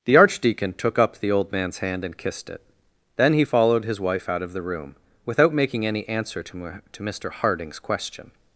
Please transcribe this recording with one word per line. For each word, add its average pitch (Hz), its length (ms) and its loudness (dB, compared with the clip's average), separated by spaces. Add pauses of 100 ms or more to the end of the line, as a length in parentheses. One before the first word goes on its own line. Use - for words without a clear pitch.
The 127 120 6
archdeacon 117 560 4
took - 240 -2
up 113 220 2
the 101 120 -2
old 98 200 2
man's 92 280 -4
hand 92 240 -4
and 87 140 -10
kissed - 320 -8
it. 85 120 -14 (560)
Then 139 160 4
he 151 100 4
followed 117 440 4
his 107 160 -6
wife 92 280 -2
out 87 140 -2
of 87 100 -8
the 92 80 -6
room, 82 340 -8 (300)
without 147 300 2
making 131 320 0
any 107 200 -4
answer 110 360 -6
to 87 400 -12 (100)
to - 100 -14
Mister 101 280 -6
Harding's 82 480 -2
question. - 540 -8 (240)